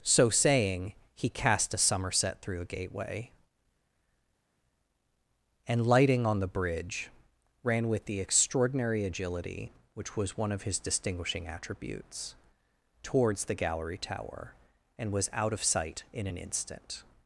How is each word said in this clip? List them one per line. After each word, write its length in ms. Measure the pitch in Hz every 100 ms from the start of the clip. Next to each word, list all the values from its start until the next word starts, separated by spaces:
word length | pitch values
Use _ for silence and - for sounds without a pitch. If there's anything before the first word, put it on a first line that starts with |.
So 260 | - - 120
saying, 640 | - 151 139 98 90 92 - _
he 160 | - 113
cast 440 | - 123 104 -
a 40 | 107
somerset 640 | - 98 92 - 95 -
through 200 | - 87
a 40 |
gateway, 680 | 87 - 92 - - 98 120 - _ _ _ _ _ _ _ _ _ _ _ _ _ _ _ _ _ _ _ _ _ _ -
and 200 | 120 117
lighting 400 | 123 139 123 117
on 140 | 104
the 80 | 92
bridge, 640 | 98 90 82 80 - - - _ _ _ _
ran 240 | 123 113 113
with 180 | 107 -
the 140 | 101
extraordinary 840 | 92 - - 139 123 135 117 110
agility 680 | 98 90 90 87 90 92 107 - _ -
which 180 | 101 -
was 220 | 98 -
one 140 | 107
of 100 | 101
his 160 | - 90
distinguishing 720 | - - 107 90 85 90 82
attributes 880 | 82 - 107 - - - - - - _ _ _ _ _ _
towards 440 | - 135 117 101 -
the 80 | 107
Gallery 420 | 85 82 82 90
tower, 560 | - - - - - - _ _ _ -
and 140 | 113
was 180 | 98 -
out 200 | 117 110
of 120 | 120
sight 400 | - 92 80 - -
in 160 | - 95
an 100 | 87
instant. 680 | 87 - - - - - - _